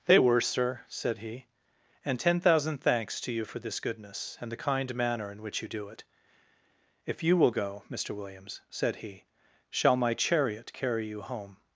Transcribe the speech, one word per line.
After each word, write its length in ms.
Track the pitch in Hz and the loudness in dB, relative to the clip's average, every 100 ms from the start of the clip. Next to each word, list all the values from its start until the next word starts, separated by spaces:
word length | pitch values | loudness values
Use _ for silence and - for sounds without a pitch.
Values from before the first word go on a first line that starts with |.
| - | 8
They 100 | 190 | 8
were, 240 | 127 120 | 8 6
sir, 400 | - - 123 127 - | 2 0 -2 -2 -12
said 320 | - 123 104 | -6 -4 -4
he; 260 | 110 123 _ _ _ _ _ _ | -8 -10 _ _ _ _ _ _
and 160 | 151 127 | -4 0
ten 200 | 170 175 | 2 4
thousand 400 | 180 160 143 143 | 4 4 2 0
thanks 420 | 151 120 107 - | 2 2 -2 -8
to 100 | - | -4
you 140 | 117 | -4
for 140 | 107 120 | -4 -6
this 200 | 110 - | -6 -6
goodness, 560 | - 110 101 104 - - | -6 -6 -10 -12 -12 -10
and 100 | 117 | -10
the 60 | 113 | -4
kind 360 | - 135 131 | -2 -2 -2
manner 360 | 123 120 117 101 | -2 -2 -2 -6
in 120 | 101 | -8
which 180 | 107 - | -8 -8
you 60 | 107 | -6
do 220 | 107 101 | -8 -8
it., 140 | 110 - _ _ _ _ _ _ _ _ _ | -12 -20 _ _ _ _ _ _ _ _ _
If 160 | - - | -6 -2
you 160 | 160 180 | 2 6
will 140 | 135 | 6
go, 320 | 113 101 101 - | 4 -4 -6 -10
Mister 240 | 117 - | -8 -6
Williams, 500 | 104 98 95 98 - _ | -6 -8 -12 -14 -16 _
said 260 | - 127 101 | -2 -2 -2
he, 280 | 110 95 _ _ _ _ _ | -10 -14 _ _ _ _ _
shall 260 | - 139 | 2 4
my 200 | 127 120 | 4 2
chariot 580 | 117 - 165 131 107 - | 0 2 2 2 -2 -10
carry 340 | - 131 117 110 | -4 -2 -2 -4
you 140 | 104 | -8
home? 360 | 104 120 101 98 _ | -8 -8 -10 -18 _